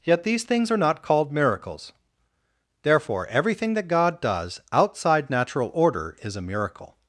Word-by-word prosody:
Yet 170 0 +3
these 225 +1 0
things 235 -1 0
are 225 - +3
not 155 -3 +1
called 150 -1 +1
miracles. 145 -1 -1 0.9
Therefore 150 0 +2
everything 225 0 0
that 215 -5 -3
God 170 0 +2
does 85 -1 -3
outside 165 -7 +2
natural 125 -1 -1
order 160 - +1
is 105 -2 -8
a 100 - -8
miracle. 100 +3 -7
160 Hz, 150 wpm, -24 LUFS, 135-200 Hz, 0.9 s, Yet